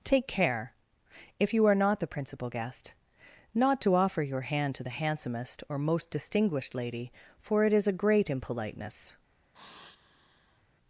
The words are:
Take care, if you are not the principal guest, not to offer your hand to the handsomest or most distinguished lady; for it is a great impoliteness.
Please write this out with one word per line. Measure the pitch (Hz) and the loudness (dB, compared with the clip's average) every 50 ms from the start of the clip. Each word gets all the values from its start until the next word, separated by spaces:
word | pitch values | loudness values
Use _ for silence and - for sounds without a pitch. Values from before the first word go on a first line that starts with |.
| _ | _
Take | - 269 269 240 | 2 2 2 2
care, | - - 196 185 135 123 110 117 131 _ _ _ _ _ _ _ _ - - - - _ _ | -2 0 0 0 2 0 -2 -8 -10 _ _ _ _ _ _ _ _ -20 -20 -20 -20 _ _
if | 202 202 - | -2 2 4
you | 220 214 | 4 6
are | 208 202 | 6 6
not | 196 196 202 107 - | 6 4 2 2 0
the | 165 | -4
principal | - - 147 135 - - - 123 120 | -4 -4 -6 -6 -6 -6 -6 -8 -6
guest, | - 120 113 123 - - - - - _ _ _ _ _ - - - - _ _ _ | -4 -6 -6 -4 -4 -6 -6 -6 -16 _ _ _ _ _ -20 -20 -20 -20 _ _ _
not | 226 254 269 269 262 | 2 4 4 2 2
to | - 202 180 | 4 4 4
offer | 180 190 190 - 170 | 4 4 2 0 -2
your | 151 135 135 131 | -2 -2 -2 -4
hand | 127 - 151 147 147 139 127 | -4 -2 -2 0 0 -2 -2
to | - | -4
the | 123 123 | -8 -8
handsomest | 117 - 156 156 151 147 - 123 120 117 123 - - - - _ | -6 -4 -2 -2 -2 -2 -4 -4 -4 -4 -4 -6 -8 -8 -8 _
or | 151 139 | -4 -2
most | 143 156 165 165 - _ | 0 0 0 0 -2 _
distinguished | - 143 - - - 208 220 202 151 135 - - - | -2 -4 -2 0 0 0 2 2 0 -2 -4 -4 -6
lady; | 127 123 120 120 117 123 127 _ - - - _ _ | -4 -4 -4 -6 -6 -8 -10 _ -20 -20 -20 _ _
for | - - 214 214 214 | -6 0 2 2 4
it | 214 | 6
is | 208 208 196 | 4 4 4
a | 208 | 2
great | 190 175 202 208 214 208 196 - | 0 2 2 4 4 4 4 2
impoliteness. | 139 131 - - 123 120 110 107 - - 107 - - - - - - _ _ _ _ _ _ _ _ - - - - - - - - _ _ _ _ _ _ _ _ _ _ _ _ _ _ _ _ _ _ | -2 -4 -2 -4 -6 -4 -4 -6 -8 -10 -10 -6 -4 -4 -4 -6 -6 _ _ _ _ _ _ _ _ -20 -20 -20 -18 -18 -20 -20 -20 _ _ _ _ _ _ _ _ _ _ _ _ _ _ _ _ _ _